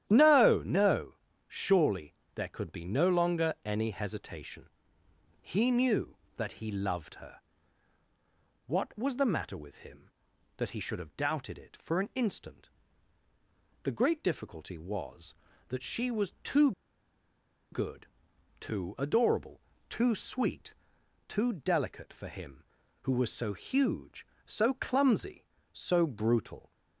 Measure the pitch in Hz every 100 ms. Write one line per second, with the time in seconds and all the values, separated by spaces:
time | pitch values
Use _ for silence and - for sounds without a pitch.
0 | _ 226 311 285 202 95 76 160 202 110
1 | 69 _ _ _ _ - - 190 143 92
2 | 76 _ _ - 92 - 92 85 85 117
3 | 180 175 175 170 160 - 107 104 110 104
4 | 104 104 - 82 71 - - _ _ _
5 | _ _ _ _ - 185 247 240 254 180
6 | 85 - _ - 104 - 110 101 98 90
7 | 80 - 67 - _ _ _ _ _ _
8 | _ _ _ _ _ _ - 165 - -
9 | 262 247 269 131 87 90 71 - - 71
10 | - _ _ _ _ - - 110 - 98
11 | 80 - 143 156 - 73 - - - 170
12 | 202 - 226 - - - - _ _ _
13 | _ _ _ _ _ _ _ _ 143 113
14 | 262 330 185 - - 80 - 82 87 101
15 | 67 - - - _ _ _ 127 - -
16 | 247 226 196 _ - 285 294 190 _ _
17 | _ _ _ _ _ _ _ - 92 69
18 | - _ _ _ _ _ - 107 87 -
19 | 143 220 226 104 78 71 _ _ _ -
20 | 240 220 - - 226 76 - - _ _
21 | _ _ - - 247 180 180 165 113 -
22 | 82 - 92 - 76 69 _ _ _ _
23 | - 127 120 - 113 101 - 269 254 85
24 | 69 - - _ - - 233 262 - 254
25 | 277 190 78 - _ _ _ - - 175
26 | 165 104 110 120 - 71 - _ _ _